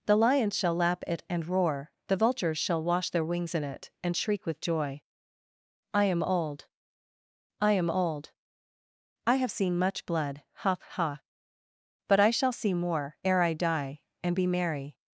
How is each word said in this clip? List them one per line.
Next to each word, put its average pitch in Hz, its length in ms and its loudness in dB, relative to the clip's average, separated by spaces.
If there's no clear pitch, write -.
The 208 80 6
lions 226 420 2
shall 170 180 0
lap 175 300 0
it 170 240 -4
and 165 180 -2
roar, 170 460 0
the 190 80 2
vultures 185 420 0
shall 165 260 -2
wash 175 280 -2
their 160 140 0
wings 175 280 -4
in 156 100 -2
it - 280 -10
and 175 160 -2
shriek - 300 -2
with 165 120 -4
joy. 147 440 -4
"I 202 120 4
am 175 180 0
old! 160 440 -2
I 208 140 2
am 175 180 2
old! 170 420 -2
I 247 80 4
have 254 160 0
seen 180 280 0
much 185 280 -2
blood; 147 380 -4
ha, 190 260 -2
ha! 151 400 -4
but 196 120 6
I 208 100 6
shall 254 240 0
see 196 200 -2
more 170 520 -2
ere 185 160 4
I 170 100 2
die, 156 520 -2
and 175 100 0
be 180 140 2
merry. 160 520 -2